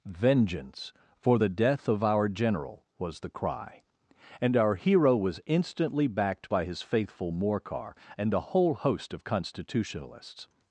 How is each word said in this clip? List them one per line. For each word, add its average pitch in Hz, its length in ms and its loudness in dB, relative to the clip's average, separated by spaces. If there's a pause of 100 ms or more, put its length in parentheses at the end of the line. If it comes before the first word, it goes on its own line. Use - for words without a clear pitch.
"Vengeance 92 880 0 (260)
for 123 180 4
the 107 140 4
death 117 360 0
of 107 160 0
our 107 280 2
general!" 95 560 -4 (120)
was 85 220 -8
the 87 100 -10
cry; - 540 -6 (580)
and 123 160 2
our 107 200 4
hero 151 400 4
was 95 280 -2
instantly 151 600 0
backed 101 420 -2
by 92 160 0
his 87 200 -6
faithful 98 480 -2
Morcar 101 640 -4 (200)
and 107 160 -2
a 95 220 -2
whole 175 220 4
host 110 400 -2
of 80 80 -12
Constitutionalists. - 1300 -6 (220)